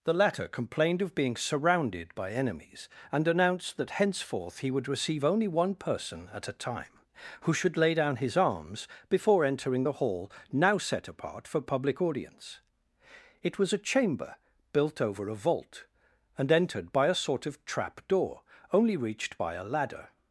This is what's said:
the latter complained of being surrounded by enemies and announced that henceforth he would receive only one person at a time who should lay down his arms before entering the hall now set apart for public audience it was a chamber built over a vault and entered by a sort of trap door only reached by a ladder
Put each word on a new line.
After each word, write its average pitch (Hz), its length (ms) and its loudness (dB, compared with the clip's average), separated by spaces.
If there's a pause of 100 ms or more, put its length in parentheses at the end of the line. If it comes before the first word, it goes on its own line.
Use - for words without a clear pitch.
the 165 120 0
latter 175 320 2
complained 165 560 0
of 180 100 -4
being 131 220 0
surrounded 139 800 0
by 95 160 -4
enemies 113 580 -4 (220)
and 156 160 2
announced 180 500 2
that - 240 -2
henceforth 110 580 -2
he 135 120 -2
would 131 160 -2
receive 139 360 -2
only 208 240 4
one 180 280 0
person 92 580 -6
at 104 140 -8
a 104 60 -8
time - 460 -8 (420)
who 165 120 2
should 160 240 0
lay 165 160 4
down 147 220 2
his 120 200 -2
arms 101 520 0 (220)
before 185 360 4
entering 135 400 0
the 139 160 -2
hall 98 320 -2 (220)
now 185 240 4
set - 320 -4
apart - 400 -12
for 160 100 -2
public 135 420 -2
audience - 600 -6 (840)
it - 160 -4
was 196 140 2
a 202 120 -4
chamber 220 520 0 (340)
built 147 300 2
over 101 260 -2
a 107 80 -4
vault 107 520 -2 (500)
and 139 120 0
entered 160 440 2
by 139 140 4
a 175 180 0
sort 135 200 -2
of - 200 -8
trap - 420 -6
door 175 360 0 (280)
only 214 240 4
reached 113 420 -6
by 85 200 -4
a 92 100 -8
ladder 131 440 -4 (220)